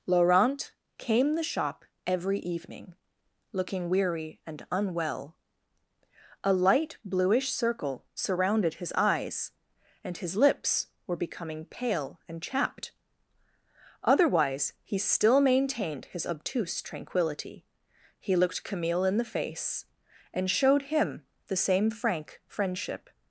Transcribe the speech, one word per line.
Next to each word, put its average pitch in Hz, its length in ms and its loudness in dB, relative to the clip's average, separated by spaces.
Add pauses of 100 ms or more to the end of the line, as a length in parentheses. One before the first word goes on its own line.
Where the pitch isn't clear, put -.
Laurent 180 640 4 (260)
came 262 380 2
the 330 80 -2
shop 151 420 -4 (220)
every 185 320 0
evening, - 560 -8 (580)
looking 185 340 -2
weary 170 600 0
and 156 240 -10
unwell. 165 640 -2 (1080)
A 202 100 4
light 185 520 4
bluish 185 460 2
circle 226 540 -4 (100)
surrounded 185 600 2
his - 200 -8
eyes, 165 560 0 (520)
and 202 140 -6
his 180 180 -6
lips - 520 2 (180)
were 175 100 -2
becoming 160 500 -6
pale 170 600 -4
and 165 140 -6
chapped. - 520 -4 (1080)
Otherwise, 180 720 2 (100)
he - 140 -4
still 226 420 4
maintained 254 680 0
his - 200 -8
obtuse - 560 -4
tranquillity, 147 840 -4 (580)
he 190 120 0
looked 180 280 2
Camille 170 400 -2
in 190 140 2
the 233 80 0
face, - 600 -6 (480)
and 185 160 0
showed 277 340 4
him 180 400 0 (240)
the 185 100 -2
same 202 340 2
frank 190 560 -4
friendship. - 640 -4 (200)